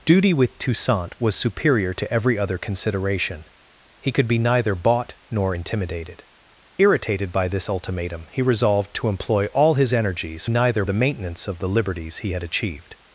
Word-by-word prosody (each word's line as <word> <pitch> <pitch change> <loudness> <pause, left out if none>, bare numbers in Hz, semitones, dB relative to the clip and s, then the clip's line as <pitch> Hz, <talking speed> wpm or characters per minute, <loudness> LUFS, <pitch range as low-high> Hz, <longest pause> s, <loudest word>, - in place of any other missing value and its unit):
Duty 190 +3 +6
with 130 -6 +1
Toussaint 115 -7 +1
was 110 -4 +2
superior 120 -6 +1
to 90 - -5
every 120 +1 +2
other 100 -3 -2
consideration. 95 -4 -1 0.5
He 135 - -2
could 120 - +1
be 115 0 +2
neither 120 -2 +2
bought 115 +7 0 0.2
nor 95 -4 -1
intimidated. 85 -2 -6 0.5
Irritated 105 - +2
by 95 -1 0
this 100 +1 0
ultimatum 90 -4 -5
he - - -3
resolved 105 -5 +2
to 115 - -1
employ 100 +1 -1
all 150 +7 +4
his 135 -2 +4
energies 90 -8 -1
neither 120 -2 +2
the 100 0 -2
maintenance 105 -7 -1
of 95 - -5
the 95 +1 -5
liberties 95 -6 -1
he 100 -4 -5
had 90 -1 -5
achieved. 85 -1 -4
100 Hz, 165 wpm, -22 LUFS, 90-120 Hz, 0.5 s, Duty